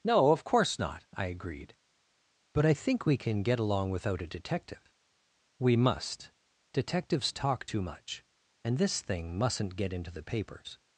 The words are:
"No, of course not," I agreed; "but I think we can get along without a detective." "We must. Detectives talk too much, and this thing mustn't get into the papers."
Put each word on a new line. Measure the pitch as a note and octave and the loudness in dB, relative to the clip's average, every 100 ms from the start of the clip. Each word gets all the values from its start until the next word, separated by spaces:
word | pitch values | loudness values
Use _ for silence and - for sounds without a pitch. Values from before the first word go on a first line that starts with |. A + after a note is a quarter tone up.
"No, | G#3+ A3+ C#3 | 4 6 6
of | D#3 | 4
course | - A#3+ - - | 4 2 2 -2
not," | F2+ D#2+ _ | -4 -6 _
I | - | -6
agreed; | F#2 F2+ F#2 C#2 - - _ _ _ _ _ _ _ | -6 -6 -8 -10 -14 -20 _ _ _ _ _ _ _
"but | D3+ | 2
I | D#3 | 4
think | D3+ - C4 | 4 2 0
we | - C3+ | 2 2
can | - G#2+ | 2 0
get | G2+ A#2+ | 2 2
along | G#2+ G2 F#2+ | 2 2 0
without | F#2 G#2+ F#2 | -2 -2 -4
a | - | -6
detective." | F2 - E3 - - _ _ _ _ _ _ _ _ | -10 -4 -6 -6 -16 _ _ _ _ _ _ _ _
"We | B2+ | 4
must. | A#2 B2 D#2 - - - _ _ _ _ | 6 4 2 -6 -10 -14 _ _ _ _
Detectives | - - F3+ - D#3 - | -6 -2 -4 -2 -2 -2
talk | - C#3 B2+ | -2 -2 -2
too | - A2 | -2 -4
much, | F2+ F2+ - - _ _ _ _ | -4 -8 -14 -14 _ _ _ _
and | A#2 B2+ | -4 0
this | G3 - | 0 -2
thing | - F2+ E2 F2 | -4 -6 -4 0
mustn't | A#2+ - G2+ F#2 | 0 0 -4 -4
get | F#2+ | -4
into | F2+ F2 | -4 -8
the | E2 | -12
papers." | - A2+ F#2+ - - - _ | -6 -6 -6 -10 -16 -20 _